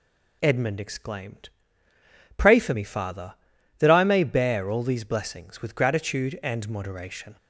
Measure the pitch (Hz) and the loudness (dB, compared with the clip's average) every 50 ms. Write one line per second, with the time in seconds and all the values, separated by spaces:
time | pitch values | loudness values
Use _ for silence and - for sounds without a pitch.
0 | _ _ _ _ _ _ _ _ - 151 131 123 123 107 101 98 101 - - - | _ _ _ _ _ _ _ _ 2 2 2 2 -2 -4 -4 -6 -8 -10 -12 -12
1 | _ 117 104 98 92 104 - - - - _ _ _ _ _ _ _ _ _ _ | _ -10 -10 -10 -10 -14 -18 -20 -20 -20 _ _ _ _ _ _ _ _ _ _
2 | _ _ _ - _ _ - - - 196 233 247 - - 135 107 101 - - 107 | _ _ _ -20 _ _ -6 4 6 8 8 8 4 0 -4 -4 -6 -6 -6 -6
3 | 95 92 90 95 90 95 - _ _ _ _ _ _ _ _ _ 151 151 160 175 | -6 -6 -8 -10 -12 -14 -14 _ _ _ _ _ _ _ _ _ 6 8 8 8
4 | 185 202 202 190 165 120 - 131 123 127 117 101 95 98 107 120 120 131 127 117 | 6 4 4 2 2 2 2 0 2 2 0 -2 -2 -2 -4 -2 -2 -2 -4 -4
5 | 104 - 113 107 101 - - 90 85 90 - - - 110 - - 131 127 156 156 | -4 -4 -4 -4 -4 -6 -12 -14 -16 -18 -14 -12 -12 -12 -2 0 0 0 0 0
6 | - - - 135 131 135 165 - - 139 117 117 107 107 113 101 98 98 95 90 | -4 -4 -4 -2 -4 -4 -6 -6 -8 -6 -6 -6 -6 -6 -8 -8 -8 -8 -10 -10
7 | 90 92 - - - 107 101 _ _ | -12 -12 -14 -16 -16 -18 -20 _ _